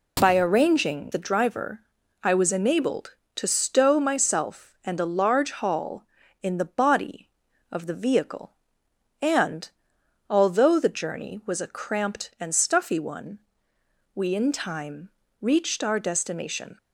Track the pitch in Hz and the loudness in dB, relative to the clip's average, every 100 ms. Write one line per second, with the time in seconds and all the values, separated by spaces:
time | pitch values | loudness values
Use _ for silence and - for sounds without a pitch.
0 | _ - 190 185 180 208 320 320 156 147 | _ 2 4 4 4 4 4 4 0 -4
1 | - 170 175 196 240 - - 220 _ _ | -6 -8 -2 0 0 -4 -10 -12 _ _
2 | _ _ 196 185 180 190 208 330 254 - | _ _ 0 2 2 2 2 2 0 -6
3 | - _ _ - - - - 262 269 294 | -12 _ _ -8 -4 -2 2 4 4 4
4 | 277 269 - 170 123 - - _ - 175 | 0 0 0 0 -2 -10 -20 _ -6 -4
5 | 170 175 202 262 285 - 202 165 - - | -2 2 2 2 0 -2 -2 -2 -4 -12
6 | _ _ _ _ 190 180 180 - 277 285 | _ _ _ _ -4 -2 -2 2 4 4
7 | - - _ _ _ _ _ 175 170 170 | 0 -12 _ _ _ _ _ -8 -6 -4
8 | 233 247 - - - _ _ _ _ _ | 2 2 0 -12 -16 _ _ _ _ _
9 | _ _ 294 320 160 160 - _ _ _ | _ _ 0 2 0 -4 -14 _ _ _
10 | _ _ _ 208 196 180 277 339 196 - | _ _ _ 4 4 6 4 6 2 -2
11 | 160 - - 202 - 180 - - - 208 | -8 -8 -12 -10 -6 -6 -6 -10 -6 -2
12 | 208 202 - _ 165 160 - 349 - 160 | -2 -6 -14 _ -4 -2 2 0 0 -4
13 | 147 156 160 208 _ _ _ _ _ _ | -4 -10 -14 -18 _ _ _ _ _ _
14 | _ - 185 196 262 285 190 160 147 147 | _ -4 -2 0 0 -2 -6 -8 -8 -12
15 | 180 _ _ _ 220 320 339 - 226 214 | -18 _ _ _ 0 0 0 -4 -2 -2
16 | 190 175 - 170 165 - - - _ | -2 -4 -4 -6 -6 -8 -10 -18 _